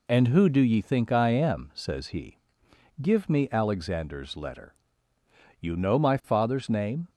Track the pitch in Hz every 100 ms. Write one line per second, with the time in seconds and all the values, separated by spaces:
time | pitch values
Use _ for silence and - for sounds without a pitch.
0 | - 123 123 156 196 139 127 110 - 127
1 | 113 120 117 120 160 78 71 - - 67
2 | - 87 57 _ _ _ _ _ _ -
3 | 147 220 185 147 135 117 107 98 85 82
4 | 78 73 67 76 71 - - _ _ _
5 | _ _ _ _ - _ 82 85 92 127
6 | 147 135 - 107 113 131 - 110 104 143
7 | 170